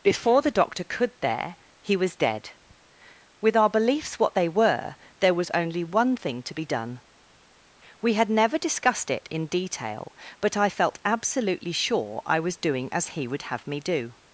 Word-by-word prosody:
Before 270 Hz, -10 st, +5 dB
the 300 Hz, -1 st, -1 dB
doctor 180 Hz, -, +2 dB
could 235 Hz, +7 st, -1 dB
there, -, -, -2 dB, 0.2 s
he 200 Hz, -1 st, +1 dB
was 185 Hz, -2 st, -1 dB
dead. 110 Hz, -1 st, -1 dB, 0.9 s
With 220 Hz, +1 st, +3 dB
our 215 Hz, -1 st, +7 dB
beliefs 240 Hz, +8 st, +1 dB
what 220 Hz, -, +2 dB
they 180 Hz, -4 st, +2 dB
were, 220 Hz, +5 st, +2 dB, 0.2 s
there 185 Hz, -2 st, +6 dB
was 175 Hz, 0 st, -2 dB
only 170 Hz, 0 st, -1 dB
one 230 Hz, +9 st, +2 dB
thing 125 Hz, -, -6 dB
to -, -, -8 dB
be 160 Hz, -, -5 dB
done. 125 Hz, -4 st, -5 dB, 1.0 s
We 230 Hz, 0 st, +2 dB
had 225 Hz, 0 st, +3 dB
never 220 Hz, +8 st, +4 dB
discussed 275 Hz, -, +1 dB
it -, -, -3 dB
in 160 Hz, 0 st, -4 dB
detail, 150 Hz, -11 st, -5 dB, 0.2 s
but 210 Hz, +1 st, 0 dB
I 205 Hz, 0 st, +4 dB
felt 175 Hz, -2 st, 0 dB
absolutely 205 Hz, -5 st, 0 dB
sure 110 Hz, -7 st, 0 dB
I 160 Hz, -, +3 dB
was 175 Hz, +1 st, -3 dB
doing 135 Hz, -6 st, -2 dB
as 170 Hz, -1 st, 0 dB
he 140 Hz, -6 st, -6 dB
would 140 Hz, +3 st, -6 dB
have 125 Hz, +2 st, -7 dB
me 145 Hz, 0 st, -4 dB
do. 135 Hz, -8 st, -3 dB
180 Hz, 180 wpm, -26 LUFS, 160-220 Hz, 1.0 s, our